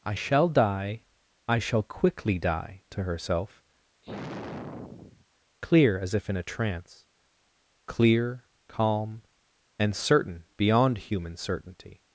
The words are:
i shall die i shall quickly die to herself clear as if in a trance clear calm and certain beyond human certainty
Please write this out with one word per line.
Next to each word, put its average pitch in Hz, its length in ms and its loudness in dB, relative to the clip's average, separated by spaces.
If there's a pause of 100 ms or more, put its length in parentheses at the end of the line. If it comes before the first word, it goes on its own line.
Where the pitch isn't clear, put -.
i 107 120 -4
shall 143 340 2
die 104 560 2 (440)
i 117 100 2
shall 110 240 0
quickly - 560 0
die 82 480 -4
to - 180 -6
herself 87 580 -4 (2000)
clear 123 380 6
as 95 140 -4
if 104 160 -2
in 95 80 0
a 90 60 -4
trance - 640 -6 (800)
clear 117 580 2 (220)
calm 110 560 -2 (560)
and 104 160 2
certain 92 500 0 (120)
beyond 113 400 4
human 85 380 -6
certainty - 680 -10 (100)